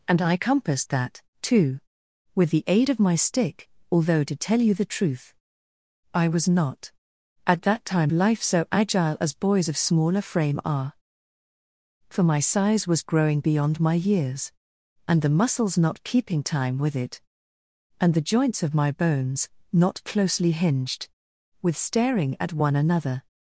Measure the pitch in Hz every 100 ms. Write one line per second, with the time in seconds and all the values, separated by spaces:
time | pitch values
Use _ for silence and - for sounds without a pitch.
0 | - 170 170 180 233 277 - 135 - 135
1 | 123 - _ _ - 240 143 135 _ _
2 | _ _ _ - 165 156 - 190 269 240
3 | 196 170 - - 180 - - - _ 170
4 | 165 160 143 139 - 233 226 196 208 -
5 | 180 127 - _ _ _ _ _ _ _
6 | _ 180 165 165 165 175 143 - - _
7 | _ _ _ _ - 175 202 220 - 185
8 | 151 165 202 226 - 175 165 190 214 196
9 | 160 156 156 - 196 202 165 147 - 165
10 | 160 196 - 175 151 143 - 143 135 _
11 | _ _ _ _ _ _ _ _ _ _
12 | _ - 170 147 139 208 202 220 175 165
13 | - 160 156 147 156 151 147 156 160 170
14 | 185 202 131 135 - _ _ _ _ _
15 | - 165 147 151 247 - 214 175 165 -
16 | - 247 - 160 - 147 127 131 151 139
17 | 123 - _ _ _ _ _ _ _ _
18 | 175 160 151 226 269 - 156 151 147 143
19 | 170 143 131 135 - - _ 170 180 -
20 | - 208 190 - 170 160 175 135 127 -
21 | - _ _ _ _ _ 175 151 - 226
22 | 247 240 135 - 175 151 147 143 151 175
23 | 139 127 _ _